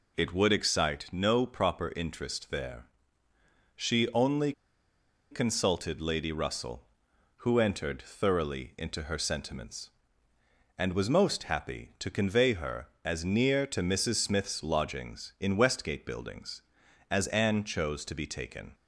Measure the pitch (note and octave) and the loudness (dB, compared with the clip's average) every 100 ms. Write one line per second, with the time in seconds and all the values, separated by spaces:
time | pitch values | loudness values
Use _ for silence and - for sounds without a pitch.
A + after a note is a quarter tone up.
0 | _ - E2 F2 G#2 G#2 - F#2 D#2 C#2+ | _ -2 -2 4 4 4 2 2 0 -2
1 | - F2+ G2+ A#2+ B2 - F#2 - E2 - | -8 0 4 4 2 0 0 0 -6 -4
2 | E2 - C2+ - - D2 B1+ A#1+ A1+ _ | -6 -6 -8 -8 -6 -6 -6 -12 -20 _
3 | _ _ _ _ _ _ _ - - A#2 | _ _ _ _ _ _ _ -8 0 2
4 | A#2 A#2 C3 D3 D3 - _ _ _ _ | 4 4 4 4 0 -2 _ _ _ _
5 | _ _ _ - A#2+ - G#2 E2+ F2 D#2 | _ _ _ -2 0 2 2 2 -2 -4
6 | D#2+ D#2+ D#2+ D#2 C#2+ - B1 A#1+ _ _ | -2 0 -2 -2 -4 -4 -8 -10 _ _
7 | _ _ _ _ A#2+ A#2+ G#2+ F#2 D2 C2+ | _ _ _ _ 2 4 4 2 -4 -6
8 | - - G2+ F2 D2+ C2+ B1+ - E2 - | -10 0 2 4 0 -4 -10 -8 -8 -6
9 | D#2+ D#2 - D2+ - C2 A#1 - - _ | -6 -4 -2 -4 -6 -12 -12 -14 -14 _
10 | _ _ _ _ _ _ _ - F#2 F2+ | _ _ _ _ _ _ _ -2 0 2
11 | G2 E3 G3+ - - D#2 - B1 A#1 _ | 4 4 4 0 -2 -4 -4 -10 -12 _
12 | - - G2 A2 C3 G2 C#2 A#1 - _ | -6 0 2 4 4 2 -4 -6 -12 _
13 | E2 E2+ F2 G#2+ C3 C#3 C#3 - F2+ F#2+ | -4 -2 0 2 2 2 0 -2 0 0
14 | A#2+ G#2+ - G2+ - - D#2 D#2 D2+ C#2 | 0 0 0 0 0 -6 0 0 0 -6
15 | A#1+ A1+ - _ G2 G2 B2+ - - C#2 | -10 -12 -16 _ 0 4 4 4 -6 -6
16 | - A#1 A1+ G1+ - - _ _ _ _ | -6 -8 -10 -12 -14 -16 _ _ _ _
17 | _ G2 F#2 G#2+ A2 G#2+ G#2 - D2+ D2 | _ 0 2 2 4 2 0 -2 -2 -2
18 | - D#2+ D2 - A#1+ G1+ G1+ - | -6 -6 -6 -6 -8 -10 -14 -18